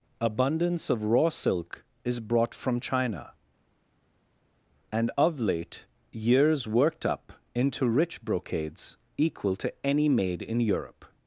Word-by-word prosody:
Abundance 150 +10 +1
of 110 -3 +1
raw 120 +9 +4
Silk 85 - -1 0.2
is 120 0 0
brought 115 +1 +1
from 125 -2 -2
China, 125 - -2 1.6
and 115 +1 +1
of 155 -1 +3
late 85 -6 -3 0.3
Years 125 +4 +3
worked 140 +9 +2
up - - -3 0.2
into 130 +1 +1
rich 155 +9 +1
Brocades 80 0 -4 0.2
equal 105 -11 0
to - - -3
any 145 +2 +3
made 95 -10 +1
in 115 +1 -2
Europe. 110 -4 -2
120 Hz, 125 wpm, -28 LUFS, 110-140 Hz, 1.6 s, raw